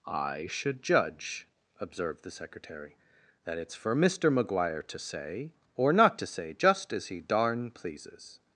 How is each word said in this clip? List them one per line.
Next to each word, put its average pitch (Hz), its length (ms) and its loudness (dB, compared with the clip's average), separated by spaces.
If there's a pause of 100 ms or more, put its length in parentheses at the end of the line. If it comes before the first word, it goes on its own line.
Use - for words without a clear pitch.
"I 73 420 -4
should 131 340 -4
judge," 80 640 0 (320)
observed 85 440 -6
the 85 80 -10
secretary, 78 680 -14 (460)
"that 85 160 -4
it's - 160 -8
for 110 180 0
Mister 170 380 4
Maguire 90 500 2
to - 160 -12
say, 90 540 -8 (240)
or 135 180 4
not 208 240 6
to 95 100 -4
say, 80 260 -8
just - 380 4
as 101 160 -4
he 87 140 -8
darn 117 480 0
pleases." - 720 -12 (160)